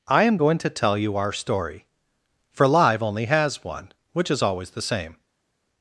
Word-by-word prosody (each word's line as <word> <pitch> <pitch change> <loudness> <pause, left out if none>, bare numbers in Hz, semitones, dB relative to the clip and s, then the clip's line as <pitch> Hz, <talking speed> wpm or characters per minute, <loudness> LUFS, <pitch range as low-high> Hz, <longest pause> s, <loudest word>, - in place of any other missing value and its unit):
"I - - +5
am 225 -1 +4
going 155 0 +3
to 160 - -2
tell 105 -6 0
you 105 -1 -3
our 100 0 -2
story, - - -5 0.6
for 140 - +3
live 140 -7 +4
only 110 +1 -3
has 150 +1 +1
one, - - -11 0.2
which 175 +1 -2
is 140 -4 0
always 90 -3 -2
the - - -10
same. 85 -9 -5
115 Hz, 185 wpm, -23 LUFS, 100-155 Hz, 0.6 s, I